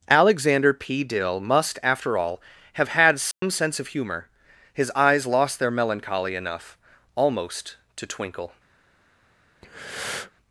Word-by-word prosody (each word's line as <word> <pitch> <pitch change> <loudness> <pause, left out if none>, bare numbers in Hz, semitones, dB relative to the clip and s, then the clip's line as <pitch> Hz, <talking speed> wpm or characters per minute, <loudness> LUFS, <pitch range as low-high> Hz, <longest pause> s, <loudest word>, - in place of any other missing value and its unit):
Alexander 145 -8 +6
P. 140 0 -4
Dill 95 -8 -3
must, 135 +10 +1
after 130 +1 +1
all, 85 +1 -4 0.3
have - - 0
had 160 -3 +6
some 190 +7 -2
sense 155 -4 -1
of 140 - -8
humor; 100 - -6 0.5
his 135 -3 -2
eyes 140 0 +4
lost 135 +3 +1
their 125 - +1
melancholy 105 -5 -3
enough 85 -2 -9 0.4
almost - - -2 0.2
to - - -9
twinkle. 85 0 -9
130 Hz, 120 wpm, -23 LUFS, 95-145 Hz, 0.5 s, Alexander